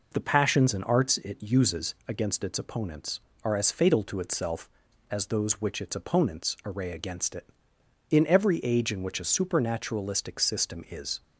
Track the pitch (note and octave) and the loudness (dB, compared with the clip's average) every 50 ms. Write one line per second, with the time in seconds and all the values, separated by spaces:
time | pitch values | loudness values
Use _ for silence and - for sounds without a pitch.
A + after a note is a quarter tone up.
0 | _ _ - G#2+ - - - C#3+ C#3+ C3 - C#3+ C3 B2+ - F#2+ F#2+ - A#2+ B2 | _ _ -4 -4 -2 4 4 4 4 6 6 6 4 4 2 -2 0 2 4 4
1 | C3+ C3 - - - G2+ G2+ _ G#2 G#2 A#2+ C3 B2+ G#2 E2+ D#2+ D#2+ - - _ | 4 2 0 -2 -2 -10 -10 _ -2 2 4 4 6 4 2 -2 -6 -6 -10 _
2 | _ - G#2+ G2 A2 G2+ - - - F#2 - - - - - A#2+ G#2+ F2 D#2 D2 | _ -8 -4 -2 -2 -2 -2 -4 -4 -4 -4 -6 -8 -6 -6 -6 -4 -4 -6 -8
3 | - - - - _ _ _ _ - A2+ G#2+ G2+ G2+ - - - E3+ F#3 D#3+ A2 | -10 -10 -10 -10 _ _ _ _ -2 0 0 2 0 -2 2 2 2 4 4 2
4 | G2+ - - F#2+ F2 - - - F#2 E2+ E2 - - _ _ _ _ _ _ _ | 0 -2 -4 -6 -4 -4 -4 -4 -4 -4 -4 -6 -8 _ _ _ _ _ _ _
5 | _ _ - G#2 - _ A#2 G#2+ G#2 G#2+ - - G#2+ G2 - - G2+ - - G2 | _ _ -6 -6 -4 _ 0 0 0 0 -2 -2 -2 -4 -4 -4 -8 -6 -8 -8
6 | - - - F3+ E3 G2+ D#2+ D#2 - - - - _ G#2 F2+ G2 F#2 F2+ F2 E2+ | -4 0 2 2 2 2 -2 -4 -8 -8 -8 -6 _ -8 -6 -6 -6 -6 -6 -6
7 | - F#2 F2+ F2+ - - - F2+ - - _ _ _ _ _ _ _ _ _ _ | -8 -8 -6 -6 -6 -6 -6 -8 -14 -14 _ _ _ _ _ _ _ _ _ _
8 | _ _ - D3+ D3 D3 E3+ G3 G3+ G#3 E3+ - - B2 A#2+ A#2+ A#2+ - G#2+ F#2+ | _ _ 4 4 6 6 4 6 6 4 2 2 2 2 2 2 2 0 -4 -4
9 | F#2 F#2+ - - F2 - - - F#3 F3+ - D#3+ A#2+ A2+ A#2 A2 - - A#2+ G#2+ | -4 -4 -6 -6 -2 -2 0 -2 0 0 2 0 2 2 -2 -4 -4 -4 -4 -4
10 | G2 G2+ G2 - - - - - - - G#2+ G2 - - F2+ E2+ D#2+ - E2+ D2+ | -2 -2 -4 -4 -4 -6 -4 -2 -2 -2 0 -2 -4 -4 -6 -12 -10 -10 -12 -10
11 | C#2+ - - - _ _ _ | -6 -8 -8 -8 _ _ _